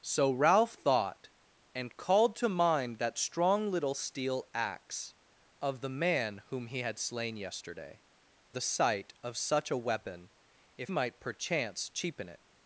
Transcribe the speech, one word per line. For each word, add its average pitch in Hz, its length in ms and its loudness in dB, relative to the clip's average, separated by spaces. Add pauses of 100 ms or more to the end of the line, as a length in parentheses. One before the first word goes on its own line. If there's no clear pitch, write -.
So 139 300 2
Ralph 170 420 6
thought 117 560 2 (460)
and 123 200 -6
called 208 420 4
to 226 120 2
mind 160 480 2
that 120 200 -2
strong 196 540 2
little 147 220 0
steel 131 600 -4
axe - 600 -6 (480)
of 135 200 -2
the 135 80 -4
man 131 580 -2
whom 127 200 -6
he 127 120 -6
had 120 180 -4
slain 117 400 -4
yesterday, 87 640 -10 (480)
the 127 100 -6
sight 113 600 0
of 120 140 -8
such - 340 0
a 135 80 0
weapon, 104 520 -4 (460)
if 190 160 -8
might 135 300 -2
perchance 120 680 -4
cheapen - 400 -6
it. 82 120 -18 (260)